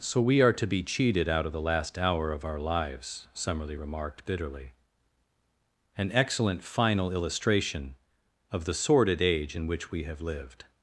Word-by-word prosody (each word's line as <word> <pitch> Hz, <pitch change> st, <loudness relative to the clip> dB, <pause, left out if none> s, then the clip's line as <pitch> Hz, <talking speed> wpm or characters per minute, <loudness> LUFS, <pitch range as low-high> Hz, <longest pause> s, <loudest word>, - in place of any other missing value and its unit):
"So 125 Hz, -, 0 dB
we 130 Hz, +3 st, +6 dB
are 120 Hz, -3 st, +8 dB
to -, -, -2 dB
be 95 Hz, -2 st, 0 dB
cheated 90 Hz, -4 st, +1 dB
out 80 Hz, 0 st, +1 dB
of 80 Hz, -, -4 dB
the 80 Hz, 0 st, -5 dB
last 80 Hz, 0 st, -1 dB
hour 85 Hz, -3 st, +1 dB
of 75 Hz, -1 st, -7 dB
our 80 Hz, -1 st, -5 dB
lives," 75 Hz, -4 st, -4 dB
Summerlee 75 Hz, -4 st, -4 dB
remarked 75 Hz, 0 st, -8 dB
bitterly. 70 Hz, -8 st, -6 dB, 1.3 s
"An 100 Hz, +1 st, -2 dB
excellent 115 Hz, -8 st, +2 dB
final 105 Hz, -6 st, +1 dB
illustration 85 Hz, -5 st, 0 dB, 0.6 s
of 85 Hz, -, -4 dB
the -, -, -2 dB
sordid 110 Hz, -, +4 dB
age 80 Hz, -5 st, +2 dB
in 80 Hz, -1 st, -4 dB
which 85 Hz, 0 st, -5 dB
we 85 Hz, -4 st, -5 dB
have 80 Hz, -2 st, -10 dB
lived. 70 Hz, -6 st, -9 dB
85 Hz, 165 wpm, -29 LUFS, 75-95 Hz, 1.3 s, are